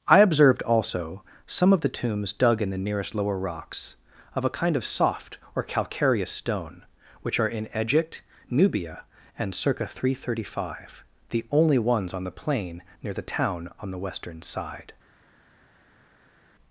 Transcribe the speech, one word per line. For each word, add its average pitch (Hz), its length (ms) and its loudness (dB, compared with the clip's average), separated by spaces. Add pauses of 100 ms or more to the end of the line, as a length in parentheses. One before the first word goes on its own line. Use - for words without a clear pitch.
I 160 120 10
observed 151 440 6
also 95 600 0 (220)
some - 260 4
of 180 100 4
the 139 80 0
tombs 104 440 -2
dug 117 280 2
in 95 100 0
the 95 60 -4
nearest 101 360 -4
lower 101 240 -2
rocks, 87 600 -8 (360)
of 127 100 -2
a 127 60 0
kind 170 260 -2
of 123 100 -2
soft - 520 -2 (180)
or 131 60 0
calcareous 113 680 -2
stone, 90 540 -4 (360)
which - 180 -4
are 113 80 2
IN 110 240 -6
EGYPT, 120 520 -2 (260)
NUBIA, 120 540 0 (340)
and 98 160 -4
circa. - 320 0
Three 131 280 -2
hundred 127 100 -8
thirty 104 500 -6
five - 320 -18 (240)
the 117 220 -2
only 151 260 4
ones 107 380 0
on 92 80 -4
the 92 80 -6
plain 92 500 -4 (220)
near 104 100 -4
the 101 80 -4
town 92 480 -4 (100)
on 98 120 -6
the 92 80 -6
western 90 420 -8
side. 80 520 -8 (1800)